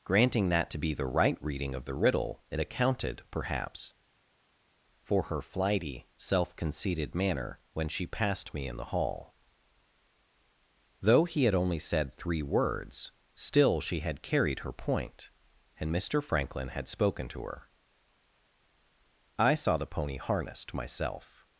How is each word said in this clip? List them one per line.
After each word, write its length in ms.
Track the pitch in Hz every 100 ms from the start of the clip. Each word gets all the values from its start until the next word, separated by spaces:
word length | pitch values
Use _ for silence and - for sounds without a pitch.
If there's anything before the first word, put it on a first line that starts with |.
Granting 460 | - 98 123 113 92
that 200 | 85 -
to 60 | 78
be 160 | 80
the 120 | 71
right 320 | 65 69 110 -
reading 360 | 73 69 69
of 100 | 67
the 80 | 67
riddle, 480 | 67 113 92 57 55 _
it 100 | 76
accounted, 640 | 76 - 127 127 65 - -
perhaps, 640 | - - 69 50 - - _ _ _ _ _ _ _ _ _ _ _
for 200 | - 98
her 180 | - 78
flighty, 640 | - 90 95 104 80 62 - -
self 380 | - 95 87
conceited 580 | - 80 - 101 80 71
manner 460 | 85 98 73 55 - _
when 140 | 80 78
she 200 | - 85
passed 460 | - 107 98 -
me 140 | 76 65
in 100 | 57
the 80 |
hall. 500 | 58 90 67 50 - _ _ _ _ _ _ _ _ _ _ _ _ _ _ _ _ _
Though 240 | 98 127
he 200 | 170 -
had 100 | 123
only 240 | 92 92 82
said 340 | - 80 71
three 300 | - 85 82
words, 680 | 71 104 107 52 50 - - _ _
still 460 | - - 147 135 82
she 180 | 71 82
had 220 | 80 73
carried 400 | - 147 87 65
her 120 | 65
point, 560 | - - 113 62 - - _ _ _ _ -
and 120 | 78
Mister 300 | 85 - 147
Franklin 480 | - 78 67 69 65
had 180 | 69 67
spoken 420 | - 104 - 65
to 140 | 64
her. 260 | 53 - - _ _ _ _ _ _ _ _ _ _ _ _ _ _ _ _ -
I 180 | 117
saw 220 | 151 - 80
the 100 | 73
pony 300 | - 73 65
harnessed 560 | - 98 76 - -
myself. 720 | 69 60 - 71 50 - - _